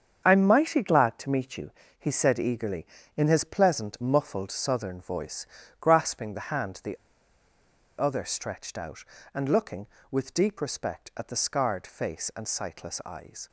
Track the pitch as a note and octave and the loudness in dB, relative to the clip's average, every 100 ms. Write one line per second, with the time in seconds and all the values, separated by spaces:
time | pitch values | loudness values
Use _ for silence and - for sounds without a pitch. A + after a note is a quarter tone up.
0 | _ _ F3+ F#3+ G3 B3 D#4+ D4+ G3+ D#3 | _ _ 6 6 8 6 4 -2 4 6
1 | A#2 - C#3 C3+ B2+ - D2 _ _ _ | 6 0 -2 -2 -2 -10 -12 _ _ _
2 | D#3 - C#3+ B2 G#2+ A#2 A2 F2 - - | -4 2 2 2 0 -2 -4 -6 -8 -20
3 | - - D3+ D#3+ - - F#3+ D#3 G#2+ - | -12 0 4 4 2 4 4 4 -6 -6
4 | B2 C#3+ - G2 F#2+ - - B2 G2+ F2+ | 2 2 0 -6 -6 -6 -2 -2 -2 -8
5 | - F2 D2+ - - - - _ D#3+ D#3+ | -6 -6 -6 -10 -14 -20 -20 _ 4 4
6 | - - A2 F2+ - D3 G2 F#2 A2 - | 4 -8 -10 -8 -6 -6 -6 -8 -10 -10
7 | _ _ _ _ _ _ _ _ _ - | _ _ _ _ _ _ _ _ _ -4
8 | C#3+ C3 E2+ - A#2 F#2 - G#2 E2 D#2 | -2 -2 -6 -8 -8 -10 -12 -10 -10 -12
9 | - - - C#3 C#3 G3 - G2 G2+ _ | -20 -20 -10 -6 2 0 0 -12 -12 _
10 | _ C3+ - - G#3 - C#3+ - G#2 D#2+ | _ -4 -2 0 0 0 -6 -4 -8 -8
11 | - - - A#2+ - D3 B2+ F#2+ - - | -14 -14 -8 -6 -2 0 0 -2 -8 -6
12 | A2 D#2 - - A2 - F#2+ - E2+ - | -6 -6 -10 -8 -8 -6 -8 -8 -12 -10
13 | - F2 - - - | -10 -14 -14 -18 -18